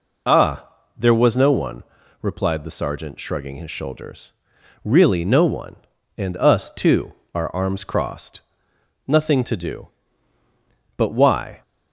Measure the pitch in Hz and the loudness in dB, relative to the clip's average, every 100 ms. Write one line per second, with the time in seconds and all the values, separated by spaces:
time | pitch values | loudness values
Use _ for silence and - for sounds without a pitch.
0 | _ _ 123 160 92 69 _ _ _ - | _ _ 2 4 2 -2 _ _ _ 0
1 | 117 117 120 117 139 113 65 58 - _ | 2 4 4 4 2 2 -2 -8 -16 _
2 | _ _ 104 - 92 80 78 - 76 73 | _ _ -6 -2 -2 -2 -6 -6 -4 -4
3 | 76 71 - 78 69 69 80 - 73 64 | -8 -10 -8 -6 -6 -10 -12 -8 -8 -8
4 | 52 - - _ _ _ _ _ 104 160 | -14 -16 -20 _ _ _ _ _ 2 4
5 | 160 90 87 131 170 71 50 50 _ _ | 6 4 2 2 2 0 -10 -18 _ _
6 | _ - 95 90 143 104 - - 170 110 | _ -6 -6 2 2 2 -2 -2 2 2
7 | - - _ 85 82 92 95 95 - 98 | 0 -16 _ -4 -4 -2 -4 -4 -4 -4
8 | 62 - - - _ _ _ _ _ _ | -4 -8 -16 -20 _ _ _ _ _ _
9 | - 151 151 139 120 101 85 55 - _ | 0 0 2 0 0 -4 -6 -8 -14 _
10 | _ _ _ _ _ _ _ _ _ - | _ _ _ _ _ _ _ _ _ -4
11 | 110 113 139 71 53 - _ _ _ | -2 2 2 2 -6 -18 _ _ _